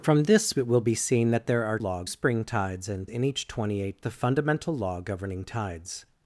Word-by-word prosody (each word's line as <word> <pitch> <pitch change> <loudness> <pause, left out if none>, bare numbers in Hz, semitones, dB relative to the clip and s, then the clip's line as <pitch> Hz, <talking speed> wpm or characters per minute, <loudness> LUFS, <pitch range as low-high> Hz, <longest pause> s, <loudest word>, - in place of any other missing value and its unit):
From 150 -2 +5
this 215 0 +5
it 135 - +2
will 120 +1 +4
be 115 0 +2
seen 115 0 +3
that 115 0 +1
there 120 -2 +2
are 110 0 0
law 90 -5 -4
spring 115 +3 0
tides 95 -3 -3
and 95 -2 -7
in 120 +2 -3
each 135 0 -1
twenty 105 -3 -3
eight 100 0 -7
the 120 - -4
fundamental 150 +7 0
law 90 -7 -4
governing 95 0 -7
tides. 95 -5 -7
115 Hz, 210 wpm, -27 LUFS, 95-125 Hz, -, From